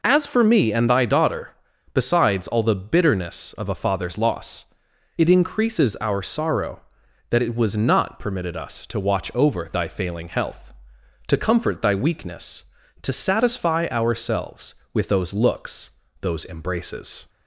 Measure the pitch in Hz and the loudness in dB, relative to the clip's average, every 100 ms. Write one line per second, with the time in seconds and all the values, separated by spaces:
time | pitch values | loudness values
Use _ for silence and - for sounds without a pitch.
0 | - 285 - 247 214 233 113 113 117 127 | 2 2 2 2 6 6 4 2 2 2
1 | 117 143 143 82 - _ _ _ _ 131 | 4 2 2 0 -10 _ _ _ _ -2
2 | - 175 127 98 - 117 110 98 101 165 | 2 4 4 2 0 0 2 -2 0 2
3 | 165 101 85 - - - 98 92 110 95 | 4 2 -2 -8 -10 -6 -6 -2 -2 -2
4 | 90 107 113 - - - - _ _ _ | -4 0 -2 -2 -6 -8 -10 _ _ _
5 | _ - 160 180 175 - 220 - 127 - | _ 0 4 6 4 0 -2 2 0 0
6 | 110 98 - - 160 120 82 - _ _ | -2 -2 -4 -4 -2 -2 -4 -8 _ _
7 | _ _ _ 120 117 117 110 107 117 180 | _ _ _ 0 0 0 0 2 2 2
8 | - - 104 95 90 85 71 - - 113 | 0 -8 -6 -4 -4 -6 -8 -12 -6 -2
9 | 98 98 - 120 147 101 80 92 85 - | 0 -2 -2 2 2 0 -4 -4 -4 -4
10 | 90 85 85 - 85 - - - - - | -6 -6 -6 -4 -4 -8 -20 -20 -20 -20
11 | _ _ - 143 - 233 160 87 107 98 | _ _ 0 0 4 2 2 0 0 2
12 | 131 165 90 85 - - - _ _ _ | 0 -2 -8 -8 -8 -8 -12 _ _ _
13 | - 123 - 202 240 - 170 160 170 120 | -4 0 0 2 0 0 0 0 -2 0
14 | 117 110 - 101 85 - - - _ 110 | 0 0 -2 -4 -4 -12 -16 -16 _ -4
15 | - 98 90 101 120 - - - - _ | 0 0 0 2 2 0 -6 -6 -6 _
16 | _ _ 95 82 - 80 90 90 - - | _ _ -4 -4 -6 -8 -4 -4 -4 -8
17 | - - - _ | -8 -8 -12 _